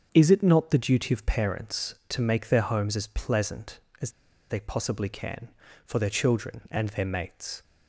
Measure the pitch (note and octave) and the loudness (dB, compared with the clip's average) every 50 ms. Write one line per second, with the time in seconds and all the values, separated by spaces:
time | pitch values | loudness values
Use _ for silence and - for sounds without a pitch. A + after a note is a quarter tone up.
0 | _ _ _ D#3+ D#3 D3+ G3 F#3+ G3 F#3 E3 D#3+ D#3 - - C3 - - C3 B2 | _ _ _ 6 8 8 6 6 6 6 6 6 4 2 0 0 2 2 0 0
1 | - - B2+ - - - - A#2+ G#2+ G2+ F2+ - G#2+ - - - - - - _ | 2 -2 -4 -2 0 -2 0 0 0 -2 -2 -6 -8 -10 -8 -8 -8 -10 -12 _
2 | _ _ - - A#2+ A2+ A2+ A2+ - - C3+ A#2 G#2 - A#2 G#2+ G2+ G#2 G#2 G#2+ | _ _ -4 -2 0 0 0 -2 0 2 2 2 2 2 -2 -2 -2 -2 -4 -4
3 | G2 - _ - - - B2 G#2+ G2+ - - - A2 - - - _ _ _ _ | -6 -4 _ -6 -2 0 0 0 0 -2 -8 -12 -14 -16 -20 -20 _ _ _ _
4 | - - _ _ _ _ _ _ _ _ - G2+ - - - A#2 - - G#2+ G#2+ | -10 -10 _ _ _ _ _ _ _ _ -8 -6 -6 -6 -6 -6 -4 -4 -4 -4
5 | G#2 G2 - - - - - - A#2+ - _ _ - - - _ _ _ - A#2+ | -4 -6 -6 -8 -10 -10 -10 -10 -12 -18 _ _ -20 -20 -20 _ _ _ -4 -2
6 | G#2+ G2+ - - - B2+ A#2+ G#2+ - - - A2 - - - G#2 A2 G#2 - - | -2 -2 -2 0 2 2 2 2 -2 -8 -14 -14 -16 -6 -4 -4 -4 -2 -2 -4
7 | F#2+ F#2+ F#2 F2+ E2 - _ _ - - - - _ _ _ _ _ | -4 -2 -4 -6 -6 -8 _ _ -14 -14 -14 -14 _ _ _ _ _